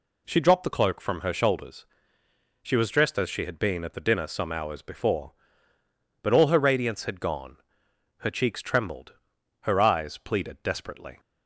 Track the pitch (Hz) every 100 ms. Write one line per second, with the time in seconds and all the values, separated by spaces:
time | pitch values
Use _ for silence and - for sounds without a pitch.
0 | _ _ - 170 156 180 - - 101 -
1 | - 87 90 85 113 87 67 - _ _
2 | _ _ _ _ _ _ - 123 113 -
3 | 151 - 92 - 82 82 104 87 82 -
4 | 95 101 78 - 82 82 78 76 - 87
5 | 113 82 71 _ _ _ _ _ _ _
6 | _ _ 104 123 147 160 139 131 120 104
7 | - 92 90 73 65 67 _ _ _ _
8 | _ _ 110 - 123 - - 127 101 67
9 | - _ _ _ _ _ - 95 107 85
10 | 76 - - 107 85 67 - 90 - 73
11 | 71 - _ _